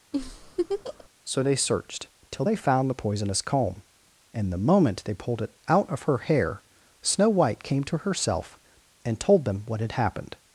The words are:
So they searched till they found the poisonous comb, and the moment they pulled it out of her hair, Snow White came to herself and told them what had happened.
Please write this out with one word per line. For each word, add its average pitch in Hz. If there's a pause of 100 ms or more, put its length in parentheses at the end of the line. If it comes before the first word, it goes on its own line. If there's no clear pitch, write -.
(1200)
So -
they 139
searched - (220)
till -
they 208
found 135
the 131
poisonous 104
comb, 101 (520)
and 101
the 87
moment 135
they 107
pulled -
it - (140)
out 180
of 143
her 139
hair, 113 (400)
Snow -
White 170
came 139
to 165
herself - (460)
and 113
told 196
them 101
what 113
had 113
happened. - (180)